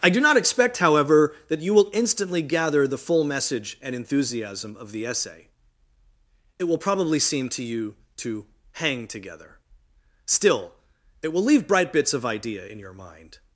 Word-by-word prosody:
I 175 - +9
do 195 +7 +2
not 300 +2 +6
expect, 245 0 +3
however, 150 -2 +4
that 160 0 -3
you 195 +5 -1
will 205 -1 +5
instantly 205 -6 0
gather 155 -2 +1
the 135 0 -5
full 165 +1 0
message 135 -7 -4
and 130 -1 -8
enthusiasm 115 -5 -4
of 105 0 -17
the 110 +1 -8
essay. 125 -1 -6 1.1
It - - -6
will 165 -2 0
probably 185 -5 0
seem 135 -3 0
to 125 - -5
you 115 -3 -7 0.2
to 110 -3 -8 0.3
"hang 135 -8 -3
together." - - -15 0.7
Still, - - +2 0.5
it 155 - -4
will 180 +3 0
leave 285 0 +4
bright 185 -4 +2
bits 150 -1 +2
of 135 -3 -4
idea 110 -3 -6
in 105 - -16
your 95 -2 -18
mind. 85 -4 -22
145 Hz, 170 wpm, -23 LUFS, 115-175 Hz, 1.1 s, I